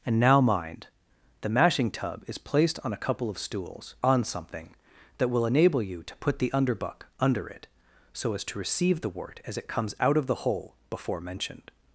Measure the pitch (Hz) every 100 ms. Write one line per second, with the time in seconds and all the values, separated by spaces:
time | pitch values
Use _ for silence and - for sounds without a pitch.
0 | - 113 123 139 123 95 82 87 - _
1 | _ _ _ _ 107 117 170 - 117 -
2 | 90 90 - - - 143 160 - 127 101
3 | - 120 117 95 - 104 87 - - -
4 | 127 131 110 87 82 82 87 - _ -
5 | - - 127 123 117 135 175 147 98 87
6 | - - - 135 127 139 131 107 87 -
7 | - - 135 113 - - - _ _ _
8 | _ - 120 101 - 104 92 - 180 170
9 | 107 87 - - - 107 - - 107 -
10 | 127 151 131 117 127 95 - _ _ 98
11 | - 90 87 95 - - - _ _